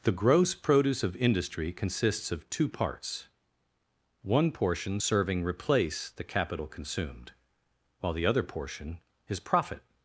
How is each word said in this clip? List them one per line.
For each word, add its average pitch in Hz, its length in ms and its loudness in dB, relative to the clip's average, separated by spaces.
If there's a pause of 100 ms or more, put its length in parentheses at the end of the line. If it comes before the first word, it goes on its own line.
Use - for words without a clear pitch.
The 113 80 4
gross 127 440 4
produce 139 480 4
of 92 140 -2
industry 90 540 2
consists - 600 -2
of 82 180 -6
two - 180 0
parts; - 600 -4 (960)
one 143 280 2
portion 95 480 0
serving 95 480 0
replace 87 680 0
the - 160 -12
capital 78 420 -2
consumed, 71 640 -8 (720)
while 87 100 -2
the 82 140 -2
other 117 180 2
portion 78 560 -8 (300)
is 98 100 -4
profit. - 420 0 (220)